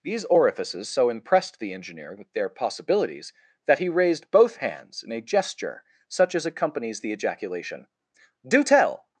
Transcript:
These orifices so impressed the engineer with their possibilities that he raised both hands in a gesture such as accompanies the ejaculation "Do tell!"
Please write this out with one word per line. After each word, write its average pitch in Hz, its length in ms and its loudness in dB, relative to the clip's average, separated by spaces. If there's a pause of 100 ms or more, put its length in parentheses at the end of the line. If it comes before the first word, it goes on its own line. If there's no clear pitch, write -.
These 202 220 -8
orifices 113 640 2
so 123 200 2
impressed 120 500 -2
the 98 140 -8
engineer 90 420 -14
with 101 180 -20
their 101 160 -2
possibilities 101 840 -4 (320)
that 147 140 4
he 180 100 -2
raised 170 420 0
both 226 260 4
hands 73 460 -10
in - 80 -12
a 113 100 -6
gesture - 640 -4 (240)
such 185 260 0
as 160 120 -2
accompanies 143 560 -4
the 110 100 -6
ejaculation 92 720 -6 (640)
"Do 254 160 6
tell!" 226 420 4 (140)